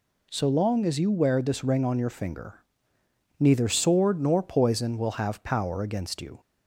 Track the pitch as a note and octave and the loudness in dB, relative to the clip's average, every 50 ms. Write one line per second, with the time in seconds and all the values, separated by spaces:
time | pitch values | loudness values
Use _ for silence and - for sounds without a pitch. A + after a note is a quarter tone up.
0 | _ _ _ _ _ _ - - D3 C#3 C3+ D3+ F#3 A3+ A#3+ A#3 G#3+ F3 D3 C#3 | _ _ _ _ _ _ -6 -2 0 2 2 2 2 2 0 0 0 -2 0 0
1 | F3 G#3 G#3 F3 D#3 C3+ C3 C3+ C3 C#3 C3 - - B2+ C3 C3+ C3 B2 B2 B2 | 0 0 2 2 2 2 2 2 0 0 -4 -2 0 0 0 2 0 0 0 0
2 | A#2+ A#2+ - - G#2 F2+ D#2 C2+ A1+ - - _ _ _ _ _ _ _ _ _ | -2 -4 -4 -6 -8 -8 -8 -10 -12 -14 -18 _ _ _ _ _ _ _ _ _
3 | _ _ _ _ _ _ _ _ C#3+ C#3+ C#3 B2 A#2+ A2 - - - E3+ F3 F#3 | _ _ _ _ _ _ _ _ 4 4 6 6 2 0 0 2 2 4 4 4
4 | F#3+ G3+ G3 E3 C#3 C#3+ D#3+ F#3+ F#3 - - C#3+ B2+ A#2 A#2 A2 A#2+ A#2 A#2 A2 | 2 2 0 0 0 2 2 0 0 0 2 2 4 4 2 0 -2 -4 -4 -2
5 | A2+ A2+ - - G#2+ G#2 G#2 - _ - C3+ A2+ G2 F2+ E2+ F#2 G#2 G#2+ A2 G2+ | -4 -4 -2 -2 -4 -4 -4 -6 _ -4 -2 -2 -2 -2 -4 -6 -6 -6 -6 -6
6 | F2 - - - - - D2 - _ _ _ _ _ | -6 -8 -8 -10 -12 -14 -16 -20 _ _ _ _ _